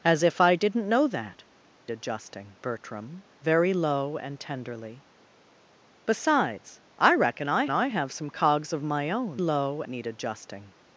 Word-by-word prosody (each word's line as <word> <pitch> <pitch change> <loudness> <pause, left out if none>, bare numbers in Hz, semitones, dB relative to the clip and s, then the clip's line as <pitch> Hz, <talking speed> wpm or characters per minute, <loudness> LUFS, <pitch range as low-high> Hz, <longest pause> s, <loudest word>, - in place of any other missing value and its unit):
"As 165 -1 +4
if 175 +1 +4
I 180 0 +8
didn't 210 +3 0
know 260 +7 +5
that," 110 - -8 0.5
adjusting 110 -3 -9
Bertram, 120 - -9 0.2
very 165 +4 +4
low 150 -3 -1
and 140 0 -10
tenderly. 120 -3 -10 1.0
"Besides, 285 +6 0 0.2
I - - +8
reckon - - +1
I 265 - +2
I 250 - +2
have 140 - -2
some 150 -2 -7
cogs 150 0 +2
of 160 -3 -3
my 150 0 -2
own 225 -3 -3
low 145 -3 -1
need 120 -2 -9
adjusting!" 105 -3 -9
150 Hz, 140 wpm, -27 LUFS, 120-175 Hz, 1.0 s, I